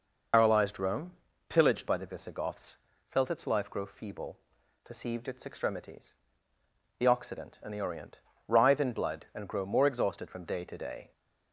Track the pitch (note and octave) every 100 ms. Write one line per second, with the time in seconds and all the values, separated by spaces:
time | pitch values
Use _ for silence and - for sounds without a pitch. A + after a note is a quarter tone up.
0 | _ _ _ A#2 A2+ A2 G#2 - F#2+ A2
1 | F3 - _ _ _ E3 D3+ G#2+ - F#2
2 | F#2 F2+ - D#2+ E2 - - - _ _
3 | _ C3+ C3 E3 - A2 G2+ G#2 G2 -
4 | G#2+ F2 D2+ F#2+ _ _ _ _ - A#2
5 | A#2+ A#2 B2 B2 C#3 - A2+ G2 - -
6 | - _ _ _ _ _ _ _ _ _
7 | B2 B2 - F2 D#2 - G#2+ G#2 F#2+ E2
8 | F2 - _ _ - A2+ B2+ C#3 C3 G#2+
9 | E2 D#2 - A#2 G2+ G#2 G2 A#2 C#3+ B2
10 | G#2 - - F#2+ E2+ F#2 F2+ F2+ C#2 A#1+
11 | - _ _ _ _